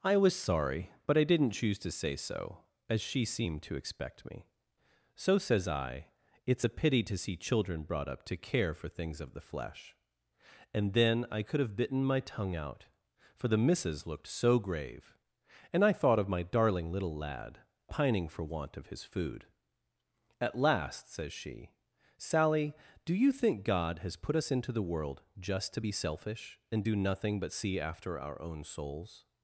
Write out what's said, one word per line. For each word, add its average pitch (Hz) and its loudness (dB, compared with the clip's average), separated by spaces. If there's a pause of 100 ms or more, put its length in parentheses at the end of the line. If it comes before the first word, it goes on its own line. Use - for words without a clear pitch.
I 196 6
was 190 6
sorry, 78 0 (120)
but 147 4
I 156 6
didn't 151 6
choose 104 0
to 87 -6
say 73 -2
so, - -8 (240)
as 110 2
she - -2
seemed 85 -2
to - -6
expect - -10
me; - -14 (680)
so - 2
says 101 2
I, 67 -4 (400)
'It's 127 2
a 117 2
pity 135 2
to 95 -2
see 92 -4
children 90 -2
brought 76 -4
up 67 -8
to 90 -4
care 95 -2
for - -10
things 80 -6
of 76 -12
the - -12
flesh;' - -10 (760)
and 101 0
then 117 4
I 107 -4
could 147 -4
have 113 -2
bitten 131 0
my 135 0
tongue 95 -4
out, 73 -8 (480)
for - -2
the 110 6
missus 110 2
looked 78 -8
so 120 4
grave, 78 -4 (560)
and 180 4
I 208 6
thought 117 6
of 98 0
my 90 0
darling 90 2
little 90 -2
lad 64 -8 (300)
pining 110 2
for - -6
want 76 -8
of 73 -12
his - -12
food. 73 -6 (920)
At - -2
last, 123 0
says 73 -8
she, 58 -12 (440)
'Sally, 156 2 (320)
do 165 0
you 254 4
think 143 2
God 85 2
has - -6
put 151 0
us 156 -2
into 127 0
the 107 0
world 78 -4 (140)
just 95 -4
to - -4
be 107 -4
selfish, - -6 (100)
and 107 0
do 107 2
nothing 98 0
but 90 -4
see 92 -2
after 78 -4
our 69 -8
own 78 -6
souls? 76 -10 (180)